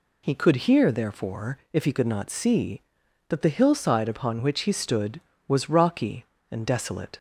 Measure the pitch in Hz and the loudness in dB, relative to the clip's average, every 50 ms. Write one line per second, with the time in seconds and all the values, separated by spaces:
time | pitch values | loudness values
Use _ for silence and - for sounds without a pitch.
0 | _ _ _ _ _ - 139 - - 175 147 127 - - 254 294 269 165 117 117 | _ _ _ _ _ -4 -4 4 4 4 4 4 4 4 4 6 6 4 2 0
1 | 113 104 - - - 95 95 101 107 117 139 _ _ _ - 156 - 151 127 - | -4 -4 -6 -6 -8 -8 -6 -6 -6 -8 -8 _ _ _ -4 0 0 0 0 0
2 | 120 117 110 101 98 - - - - 233 240 170 95 - - - _ _ _ _ | 0 0 -2 -4 -6 -8 -10 -2 0 2 2 2 0 -2 -6 -12 _ _ _ _
3 | _ _ _ _ _ _ 170 151 - 165 143 - 254 285 294 - - 170 120 110 | _ _ _ _ _ _ -4 0 0 0 4 4 4 4 4 2 2 0 2 2
4 | 110 113 110 - - 117 113 117 123 143 143 - - 202 196 - - - 127 107 | 0 -2 -4 -4 -4 -4 -2 0 -2 -2 -2 0 -2 -2 -2 -2 -2 -2 -2 0
5 | 104 104 120 160 _ _ _ _ _ - 139 135 - - 151 165 170 175 - - | 0 -4 -6 -10 _ _ _ _ _ 0 0 0 0 2 4 4 4 4 2 -4
6 | 123 104 98 - _ _ _ _ _ _ - 113 113 - 127 113 - - 98 92 | -6 -6 -6 -10 _ _ _ _ _ _ -8 -6 -2 -2 -2 -2 -4 -6 -8 -8
7 | 95 - - - | -8 -12 -14 -20